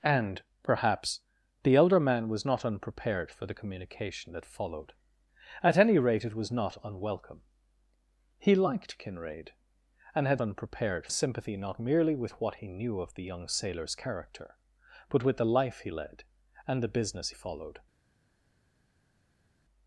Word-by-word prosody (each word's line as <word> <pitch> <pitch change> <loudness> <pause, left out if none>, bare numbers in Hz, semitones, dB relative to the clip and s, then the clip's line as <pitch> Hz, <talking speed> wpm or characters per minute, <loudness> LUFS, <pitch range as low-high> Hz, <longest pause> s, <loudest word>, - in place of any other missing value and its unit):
And, 125 -11 +2 0.2
perhaps, - - +2 0.4
the 135 -1 +7
elder 180 +6 +9
man 125 -7 +2
was 110 -2 -2
not 125 -4 +1
unprepared 105 -4 -3
for - - -10
the - - -7
communication 95 -3 -9
that - - -10
followed. - - -8 0.7
At 175 0 +6
any 205 -2 +9
rate, 120 -3 +3
it 115 - -5
was 110 0 -4
not 120 -1 -2
unwelcome. 100 -1 -7 1.0
He 200 - +7
liked 190 +1 +1
Kinraid, 85 -6 -11 0.6
and 155 -3 +2
had 135 -1 +3
unprepared 105 -4 -3
sympathy 105 - -1
not 95 +1 -7
merely 155 +6 +3
with 115 -5 -5
what 110 -2 -2
he 105 - -13
knew 100 +1 -4
of 85 - -8
the 95 - -10
young 90 -2 -10
sailor's - - -2
character, - - -9 0.5
but - - +3
with 135 0 +3
the 120 - +1
life 125 +2 +2
he - - -8
led, - - -9 0.4
and 130 -1 -1
the 115 -3 -3
business 115 -5 -1
followed. - - -11
115 Hz, 145 wpm, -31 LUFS, 100-135 Hz, 1.0 s, elder